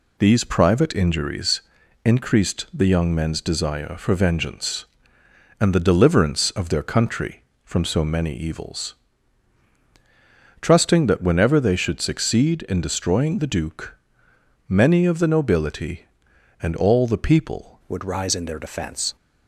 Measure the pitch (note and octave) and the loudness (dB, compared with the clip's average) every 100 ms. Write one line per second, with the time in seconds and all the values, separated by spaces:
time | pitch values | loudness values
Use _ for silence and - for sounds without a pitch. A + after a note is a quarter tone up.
0 | _ _ G2+ A#2 - - F2 A#2+ D#3+ - | _ _ 4 4 0 2 2 4 0 0
1 | F2 D#2 D2 - - - _ _ _ _ | 0 0 -6 -6 -4 -6 _ _ _ _
2 | A2+ B2 - A2+ F2+ - - E3 F#2+ F2+ | 0 0 2 2 2 -4 -14 -2 2 2
3 | E2+ E2 D#2 D#2 - D#2+ D#2 D2 D2 D#2+ | 2 0 -2 -4 -4 -2 -4 -6 -10 -8
4 | - F2+ F#2 E2 D2 G1+ - - - _ | -2 2 2 0 -4 -8 -10 -10 -14 _
5 | _ _ _ _ _ _ G2+ F2+ F2 F2 | _ _ _ _ _ _ 0 2 2 6
6 | C3 D#3+ D#2 B1 - - E2+ D#2 - A#2 | 6 4 0 -2 -6 -6 -4 -4 0 0
7 | A#2 - - - _ _ _ F2+ E2+ F2 | 0 -4 -8 -10 _ _ _ -4 -2 -2
8 | D#2 D#2+ E2 B1 D#2+ - G1+ - - - | -2 -2 -4 -6 -8 -8 -12 -12 -14 -16
9 | _ _ _ _ _ _ _ _ _ _ | _ _ _ _ _ _ _ _ _ _
10 | _ _ _ _ _ _ - E3+ - E3+ | _ _ _ _ _ _ 4 4 6 2
11 | B2+ - F2+ E2+ A#2 D3+ A#2+ F#2 - D#2+ | 4 2 2 4 4 4 2 0 -2 -4
12 | - - - A2 D3+ E3 - F#2 D#2+ - | -6 -4 0 2 2 -2 -2 -4 -2 -4
13 | - F#2+ D3+ E3 C#3+ F#2 D#2+ - - _ | 0 0 0 -2 -2 -2 -4 -8 -18 _
14 | _ _ _ _ _ _ _ F#2+ C3+ F3 | _ _ _ _ _ _ _ 2 4 4
15 | F3 E3 E3 D#3+ C3+ E2+ D2+ - D#2+ E2 | 2 0 0 0 2 0 -2 -6 -10 -10
16 | _ _ _ _ _ _ E2+ E2 F#2+ A#2+ | _ _ _ _ _ _ -6 0 2 2
17 | B2 G#2 - D#3 - G1+ - _ _ F#2 | 2 -2 2 2 2 -12 -14 _ _ -8
18 | F#2 F2+ F#2+ F2+ E2 D#2 D#2 - F#2 - | -6 -6 -4 -6 -6 -10 -10 -10 -10 -8
19 | - - _ _ | -10 -10 _ _